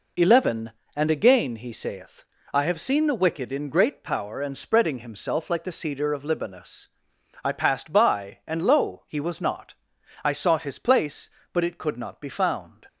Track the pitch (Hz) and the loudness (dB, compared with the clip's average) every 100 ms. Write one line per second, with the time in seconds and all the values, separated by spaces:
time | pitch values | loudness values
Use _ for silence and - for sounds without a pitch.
0 | _ - 175 247 139 113 113 _ _ - | _ 2 6 6 6 -2 -8 _ _ -2
1 | 156 151 220 262 143 113 120 110 120 98 | 0 4 6 4 0 -6 -8 -4 -4 -6
2 | 90 - _ _ _ 139 147 165 - 285 | -14 -20 _ _ _ -2 0 0 2 2
3 | 302 220 180 - 117 139 147 147 247 - | 2 2 2 0 -6 -4 -2 2 2 0
4 | - 127 104 120 143 135 - 220 180 127 | -6 -4 -4 -6 -6 -6 0 2 2 -4
5 | 120 104 - 143 - 170 185 - 156 135 | -8 -8 -4 -4 -2 -4 -4 -4 -4 -2
6 | 147 143 147 151 113 92 - - - _ | -2 -2 -2 -4 -4 -8 -8 -8 -10 _
7 | _ _ _ - 139 139 151 135 - 175 | _ _ _ -6 -6 0 0 0 0 2
8 | 226 104 101 101 - 160 185 294 123 92 | 4 0 -6 -16 -8 -2 2 2 2 -6
9 | _ 151 156 165 165 98 - - _ _ | _ -6 -4 -2 -4 -4 -12 -20 _ _
10 | _ - - 143 185 160 143 - - 247 | _ -4 -2 0 2 0 -2 -4 2 2
11 | 147 - - _ _ 175 170 - 156 127 | 2 -4 -4 _ _ -2 -2 -2 -6 -4
12 | 107 - 139 - 185 117 90 98 - _ | -10 -10 -10 -2 0 -2 -8 -20 -20 _